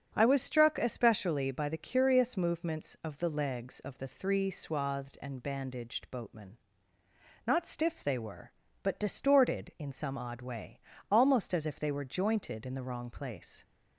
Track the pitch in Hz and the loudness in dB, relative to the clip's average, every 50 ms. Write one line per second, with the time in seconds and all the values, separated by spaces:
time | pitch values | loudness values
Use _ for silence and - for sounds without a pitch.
0 | _ _ - 208 220 240 277 262 - - - 311 302 311 311 - - 240 - - | _ _ 2 2 4 6 6 4 4 4 6 6 6 6 4 0 0 0 2 4
1 | - 233 214 - - 185 156 143 135 135 131 - 151 147 156 - - - - 254 | 4 4 4 4 0 0 0 0 0 -2 -2 -2 -2 -2 -2 -6 -8 -2 0 2
2 | 262 262 254 254 247 - - 185 175 170 170 - - 165 160 156 - - - _ | 4 6 6 4 4 2 0 0 0 0 0 -2 -2 -4 -4 -4 -6 -8 -10 _
3 | - 160 143 - 175 165 151 147 147 139 131 123 117 135 - - - 143 131 - | -8 -10 -4 -2 -2 -2 0 0 -2 -2 -2 -4 -6 -8 -12 -8 -8 -10 -8 -8
4 | 135 131 - - - 196 196 196 190 196 180 - - - 160 147 139 139 139 139 | -10 -10 -8 -6 -2 0 0 2 0 0 -2 -4 -4 -2 -2 -2 0 -2 -2 -4
5 | 139 139 - - - 139 135 127 - 143 139 139 135 131 123 123 120 120 - - | -6 -8 -12 -10 -8 -8 -8 -6 -6 -4 -4 -4 -4 -6 -6 -6 -8 -8 -10 -10
6 | - _ - 123 117 - - 110 104 95 117 _ _ _ _ _ _ _ _ _ | -10 _ -8 -8 -8 -8 -12 -14 -14 -14 -16 _ _ _ _ _ _ _ _ _
7 | _ _ _ _ _ - - _ _ - 269 339 - - - - 320 330 - - | _ _ _ _ _ -20 -20 _ _ 0 0 0 2 -2 0 2 0 0 0 -2
8 | - 143 135 123 113 107 95 - - - _ _ _ _ _ _ _ - - _ | -2 -2 -2 -2 -4 -6 -8 -10 -14 -18 _ _ _ _ _ _ _ -2 0 _
9 | 208 208 - - - 277 285 277 254 185 127 95 107 - _ - 147 143 131 - | 0 0 0 2 4 6 6 6 6 4 0 -4 -6 -12 _ -8 -6 -4 -2 -2
10 | 160 139 135 123 123 120 120 120 123 127 123 110 90 - - _ _ - - - | -2 -2 -4 -4 -6 -6 -8 -8 -8 -6 -6 -6 -8 -10 -14 _ _ -20 -20 -20
11 | - _ 202 226 262 277 277 226 - - - 165 147 156 - - 151 151 139 143 | -4 _ 4 6 6 6 4 4 2 2 0 0 0 -2 -2 -2 -2 -2 -2 -2
12 | 143 131 - - 190 214 226 214 - - 117 110 113 127 131 131 127 127 123 123 | -4 -4 -2 0 0 2 0 0 -2 -4 -6 -6 -4 -4 -4 -4 -4 -4 -6 -6
13 | 123 123 - - 143 131 107 87 - - - - - _ _ _ _ _ _ | -6 -8 -8 -6 -6 -6 -6 -8 -8 -10 -10 -10 -12 _ _ _ _ _ _